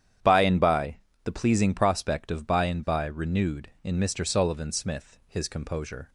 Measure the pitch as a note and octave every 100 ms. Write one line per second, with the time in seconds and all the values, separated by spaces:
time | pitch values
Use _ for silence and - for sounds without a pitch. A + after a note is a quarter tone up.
0 | _ _ - F#2+ F#2+ F#2 E2+ D#2 C#2+ -
1 | _ _ - - A#2 A2 G2+ F2+ G2+ F2+
2 | - D2+ - E2 D2+ F2 F2 F2 D#2+ D#2+
3 | D2+ D2+ D#2+ F#2 F#2 D2 - _ F#2 F2
4 | F#2+ - F2 G2+ F2 D2+ D2+ - - C#2+
5 | - _ _ - - E2 D2 D#2+ D2+ B1+
6 | -